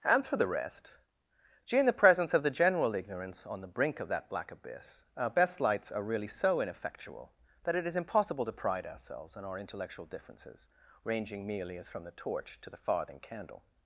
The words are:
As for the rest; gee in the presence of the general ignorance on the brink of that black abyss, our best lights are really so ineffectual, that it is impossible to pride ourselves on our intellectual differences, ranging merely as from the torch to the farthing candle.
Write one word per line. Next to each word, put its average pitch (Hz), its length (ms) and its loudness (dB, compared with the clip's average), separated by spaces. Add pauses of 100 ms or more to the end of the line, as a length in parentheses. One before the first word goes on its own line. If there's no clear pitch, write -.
As 269 220 4
for - 100 -2
the 123 120 2
rest; 78 480 -6 (720)
gee 240 100 2
in 277 80 6
the 247 80 4
presence 175 400 8
of 160 80 6
the 147 80 2
general 160 460 4
ignorance 92 500 -6
on 98 160 -6
the 95 60 -10
brink 127 320 0
of 87 80 -6
that 87 220 -2
black 87 220 -4
abyss, - 540 -14 (100)
our 123 140 -2
best 175 300 4
lights 107 320 2
are 104 100 -2
really 104 260 -2
so 185 320 2
ineffectual, - 760 -8 (320)
that 170 100 0
it 175 100 0
is 170 100 -2
impossible 175 500 2
to 110 60 -2
pride 92 360 -2
ourselves - 500 -12
on 98 80 -10
our 95 140 -6
intellectual 95 480 -8
differences, - 600 -14 (360)
ranging 107 420 -2
merely 92 320 -4
as 87 100 -12
from - 160 -8
the 85 80 -10
torch - 500 -6
to - 100 -14
the - 60 -14
farthing 82 420 -2
candle. 92 440 -14 (220)